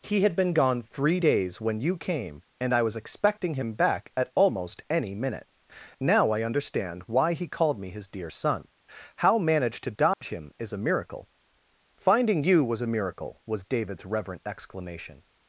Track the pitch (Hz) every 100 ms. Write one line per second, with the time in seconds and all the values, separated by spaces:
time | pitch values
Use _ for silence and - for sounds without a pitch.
0 | - 208 196 170 180 156 131 123 113 -
1 | 147 180 160 113 92 90 110 110 143 185
2 | - 156 92 73 _ _ 127 120 117 107
3 | - - 202 208 175 135 117 107 170 92
4 | - - 127 - 196 104 90 - _ 165
5 | 104 98 131 87 - _ _ - - -
6 | 135 214 131 110 113 127 - 120 92 87
7 | 90 117 160 160 170 - 160 120 92 101
8 | 101 98 82 - 151 101 69 _ _ -
9 | - - 175 226 160 156 120 - - 107
10 | 151 196 - 95 73 _ 113 98 120 170
11 | - - - _ _ _ _ _ _ _
12 | - 226 233 175 151 175 123 113 117 113
13 | 95 - 69 - - 107 92 120 101 95
14 | 92 107 98 90 - 92 - 95 90 85
15 | - 69 _ _